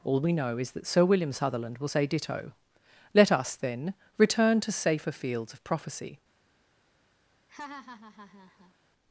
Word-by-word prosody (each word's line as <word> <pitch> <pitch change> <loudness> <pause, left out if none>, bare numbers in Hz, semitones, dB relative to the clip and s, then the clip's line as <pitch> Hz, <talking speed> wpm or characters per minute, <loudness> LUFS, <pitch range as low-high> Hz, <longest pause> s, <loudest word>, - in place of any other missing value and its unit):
All 135 +1 +1
we 170 +4 +1
know 125 -8 -2
is 130 +1 -5
that - - -11
Sir 175 0 +5
William 180 -6 +2
Sutherland 120 -3 -4
will 145 - -5
say 145 0 0
ditto. 150 0 -5 0.6
Let 210 -1 +9
us, 130 -9 +1
then, 135 +9 -6 0.2
return 225 +1 +5
to 215 - -4
safer 160 -3 -1
fields 120 -5 -7
of 135 - -22
prophecy. 165 -2 -7
145 Hz, 130 wpm, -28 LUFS, 130-175 Hz, 0.6 s, Let